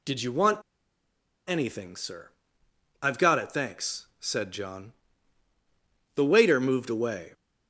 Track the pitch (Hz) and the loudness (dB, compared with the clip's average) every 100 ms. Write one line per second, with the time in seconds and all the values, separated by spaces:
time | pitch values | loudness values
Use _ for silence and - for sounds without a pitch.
0 | - 135 123 127 208 208 - _ _ _ | -6 -4 -2 2 2 0 -8 _ _ _
1 | _ _ _ _ - 175 120 - 92 90 | _ _ _ _ -4 -2 -2 -6 -12 -12
2 | - 87 - _ _ _ _ _ _ _ | -12 -12 -18 _ _ _ _ _ _ _
3 | 139 120 175 139 104 143 127 90 - - | -4 4 4 4 0 -4 -6 -6 -10 -10
4 | - _ - 117 98 92 95 95 104 _ | -14 _ -6 -4 -4 -6 -10 -10 -16 _
5 | _ _ _ _ _ _ _ _ _ _ | _ _ _ _ _ _ _ _ _ _
6 | _ - 143 208 226 135 131 127 117 113 | _ 0 4 6 6 4 2 0 -2 -2
7 | 117 98 80 - _ _ | -2 -4 -10 -20 _ _